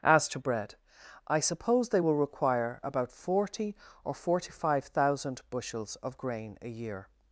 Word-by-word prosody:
As 155 -1 +8
to - - -4
bread, 115 -5 -2 0.5
I 155 - +4
suppose 230 - +3
they 200 -6 +5
will 160 -3 +4
require 130 -4 +1
about 130 -3 -2
forty 200 - -1 0.3
or 145 - -3
forty 175 +5 0
five 145 -4 +1
thousand 140 -3 +1
bushels 115 -3 -5
of 130 0 -6
grain 110 -5 -6
a 120 - -9
year. 110 -4 -9
140 Hz, 155 wpm, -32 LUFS, 120-165 Hz, 0.5 s, As